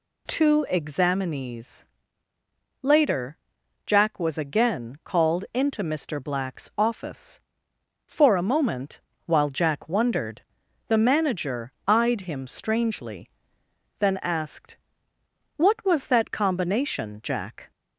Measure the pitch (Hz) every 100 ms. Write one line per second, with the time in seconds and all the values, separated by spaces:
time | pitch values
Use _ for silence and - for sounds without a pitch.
0 | _ _ - - 311 302 302 175 147 143
1 | 180 190 185 143 127 117 120 - _ _
2 | _ _ _ _ _ _ _ _ 262 302
3 | 285 147 127 - _ _ _ _ - 202
4 | 214 - 165 156 143 208 240 151 117 139
5 | - 180 160 175 185 240 277 - 165 156
6 | - 147 135 139 131 - - - 220 226
7 | 98 85 - - _ _ _ _ _ _
8 | _ - 285 185 190 294 262 131 135 -
9 | _ _ - 160 147 135 165 147 - 190
10 | 240 196 110 110 _ _ _ _ _ 220
11 | 226 294 320 202 143 120 117 _ - 226
12 | 233 233 180 135 131 - - 226 233 -
13 | 117 95 98 _ _ _ _ _ _ _
14 | 196 190 - 165 151 - - - _ _
15 | _ _ _ _ _ - 349 453 392 311
16 | - 240 220 - 202 180 175 208 285 -
17 | 110 104 - 123 95 - - _ _